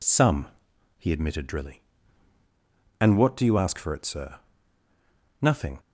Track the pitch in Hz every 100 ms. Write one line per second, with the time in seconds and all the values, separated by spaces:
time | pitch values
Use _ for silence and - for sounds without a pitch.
0 | - - 123 71 67 _ _ _ _ _
1 | 90 78 78 73 67 76 69 - _ _
2 | _ _ _ _ _ _ _ _ _ _
3 | 107 101 131 127 120 107 92 - 82 73
4 | - 76 69 - _ _ _ _ _ _
5 | _ _ _ _ 147 147 78 65 _